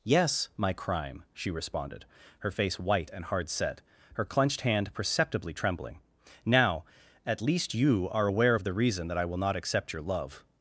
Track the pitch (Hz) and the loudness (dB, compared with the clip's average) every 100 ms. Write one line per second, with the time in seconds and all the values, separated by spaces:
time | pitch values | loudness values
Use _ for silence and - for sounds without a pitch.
0 | 110 156 170 - - - 98 90 - 87 | 4 4 4 0 -6 -2 -2 -2 -2 -2
1 | 71 64 - - 101 80 - 82 71 50 | -2 -10 -16 -6 -4 -4 -4 -6 -6 -10
2 | - - - _ 104 90 98 - 92 101 | -16 -20 -20 _ -6 0 -2 -2 0 0
3 | 78 98 87 95 82 - 82 - _ _ | 0 -10 -4 -4 -4 -2 -4 -4 _ _
4 | - - 107 - 139 - 127 107 98 - | -12 -6 0 2 2 2 2 2 0 -4
5 | 98 - 160 107 85 80 101 85 67 - | -2 0 0 -2 -4 -4 -2 -2 -8 -12
6 | _ _ - - - 127 113 80 - - | _ _ -20 -8 2 4 4 0 -8 -20
7 | - _ - 110 117 175 - 113 143 107 | -20 _ -6 -2 0 0 -2 2 4 4
8 | 90 110 101 98 123 113 95 92 123 95 | 2 0 2 4 4 4 0 2 0 0
9 | 82 87 87 87 98 92 - 104 - 82 | -2 -2 0 0 0 -2 -2 -2 -2 -8
10 | 78 90 69 - _ _ | -4 -4 -4 -12 _ _